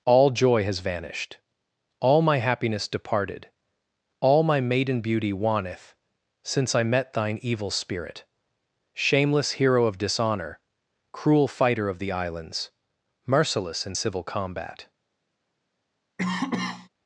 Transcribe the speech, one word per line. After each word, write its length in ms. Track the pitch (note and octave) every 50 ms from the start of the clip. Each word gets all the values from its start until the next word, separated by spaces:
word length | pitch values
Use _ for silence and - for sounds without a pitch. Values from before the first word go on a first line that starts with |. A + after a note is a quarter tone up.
| _
all 240 | B2+ B2 B2+ C#3 C#3+
joy 340 | B2 A2 B2+ B2+ A#2+ A2 G2
has 160 | G2+ G2+ F#2
vanished, 580 | F2+ F#2+ F2+ E2+ E2 D2 - - - _ - _ _ _ _ _ _ _ _ _ _ _ _ _
All 220 | - B2+ C#3+ D#3+
my 160 | E3 D#3 D3
happiness 500 | C3+ A2 B2+ B2 - A#2+ A2+ A2 G2+ -
departed, 600 | - - G#2 _ - - G#2 G2 F#2 F2+ - - - _ _ _ _ _ _ _ _ _ _ _ _ _ _
All 240 | - C3 C#3 D#3 D#3+
my 160 | D#3+ D3+ C#3
maiden 420 | B2+ A#2+ B2 C3 C3+ C3 C3 A#2+
beauty 320 | G#2+ A2 A2+ A2 G#2 G#2 G2
waneth 640 | F#2+ G#2 A2 A2 G#2+ F#2+ F2+ E2+ - - - _ _ _ _ _ _ _ _ _ _ _
Since 320 | - - D3 C3 - -
I 80 | B2 A2+
met 300 | A2+ A#2+ C3 C3+ - -
thine 260 | A2+ G#2+ G#2+ G#2+ -
evil 280 | - B2 A#2 G#2 G#2 F#2+
spirit, 540 | - - - - G2+ F2 D#2 D2 - - - _ _ _ _ _ _ _ _ _ _ _ _ _ _
Shameless 600 | - - - D3 C#3 C#3+ C#3+ D3 D3 C3+ - -
hero 320 | - C3+ C3 B2+ B2 A#2+
of 120 | A2+ F#2+
dishonor, 600 | F#2 G#2 F#2+ - - A#2 A2 G#2+ G2 E2 D#2+ D#2+ _ _ _ _ _ _ _ _ _ _ _
Cruel 360 | - - - D#3 D3+ D3+ C#3
fighter 420 | B2 - - C3+ B2 A#2+ G#2+ G#2 G2+
of 100 | F#2 F2
the 120 | G2 F#2+
islands, 600 | F#2 F2+ F2+ F2 E2 E2 D#2+ D#2+ - - - - _ _ _ _ _ _ _ _ _ _ _
Merciless 600 | - B2+ D3 D#3+ - - A2 F#2+ E2+ D#2+ - -
in 100 | G2+ F#2
civil 300 | - - A2+ F#2 F#2 E2+
combat." 640 | - - G#2+ G2 F#2 F2+ E2+ E2 - - - - _ _ _ _ _ _ _ _ _ _ _ _ _ _ _ _ _ _ _ _ _ _ _ _ _ _ - F#3 F#3 F3+ F#3 C4+ C4+ - F#3 F3+ F3+ - - - _ _ _ _